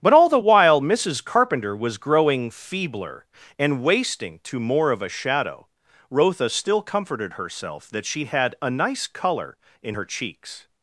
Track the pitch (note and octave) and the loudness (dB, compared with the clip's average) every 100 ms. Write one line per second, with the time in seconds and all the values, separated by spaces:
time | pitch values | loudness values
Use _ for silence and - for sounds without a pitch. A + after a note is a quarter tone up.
0 | F3+ D4+ E4+ C#4+ G#3 G#3 E3+ D3 C#3+ A#3 | 8 8 8 4 6 8 8 6 2 -2
1 | F#3 C3+ - A#3 B3 C3+ G2+ G#2 A#2 G#2 | -2 -6 -2 0 2 -2 -4 -4 -4 -6
2 | C#3 D#3 D3+ C3+ A#2+ - - F#3+ F3 A2 | 0 2 4 0 -4 -10 -10 -8 -6 -8
3 | G2 C2 _ _ - - C#3+ C3+ C3+ G#3+ | -10 -12 _ _ -20 -2 0 2 2 2
4 | B3 - G2 D#2+ - B2 A#2 C#3+ D#3 A2 | 0 -8 -10 -12 -8 -6 0 0 2 0
5 | F#2+ - C3 C#3 G#2 B1+ _ _ _ _ | -4 -6 -2 -2 -4 -8 _ _ _ _
6 | _ C3 F3+ F3+ A#2+ - - G#3 - G#3 | _ 2 2 2 -2 -2 -2 -2 -2 -6
7 | F#3+ B2 G2 - F2+ - F2 D2+ - G#2+ | -4 -8 -8 -8 -12 -10 -12 -12 -10 -8
8 | - D3+ C#3 C#3+ B2+ - C3+ B2+ G3+ C4+ | -8 -8 -4 -2 -2 -2 -6 -2 -4 -4
9 | - - F#3 C#3+ D2 - _ _ A2 G#2 | -10 -4 -4 -4 -8 -14 _ _ -8 -8
10 | F#2 - A#2 D#2 - - _ _ | -8 -8 -10 -10 -18 -20 _ _